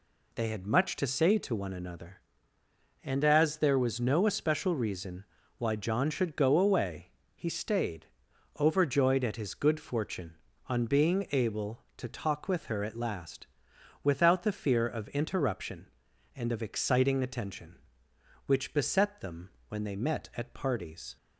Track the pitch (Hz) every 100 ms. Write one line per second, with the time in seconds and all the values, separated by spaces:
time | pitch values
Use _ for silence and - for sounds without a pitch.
0 | _ _ _ - 113 107 95 143 185 -
1 | 131 - 170 214 - 110 98 92 90 87
2 | 87 95 _ _ _ _ _ _ _ _
3 | 151 135 151 151 160 - 147 135 123 113
4 | 120 147 208 - - 151 185 156 113 92
5 | 95 92 - _ _ _ 117 110 113 113
6 | 147 - 180 - 135 156 202 185 95 80
7 | - _ _ _ 170 - - 208 107 82
8 | - _ _ _ _ - 151 190 160 139
9 | 131 135 123 110 101 - 147 156 - 120
10 | 104 - 85 - _ _ - 123 117 139
11 | 156 190 190 139 120 107 104 110 _ -
12 | 120 - 156 147 - 180 - 107 107 110
13 | 117 95 85 - - _ _ _ - -
14 | 143 139 170 180 214 - 147 117 117 113
15 | 107 139 160 190 131 92 - 87 - _
16 | _ _ _ 131 120 113 110 - - 127
17 | 131 135 127 123 98 - 82 - _ _
18 | _ _ _ - - 135 - 147 127 -
19 | 202 - 92 82 90 _ _ 107 107 98
20 | 135 156 - - 117 - 135 120 82 80
21 | - - _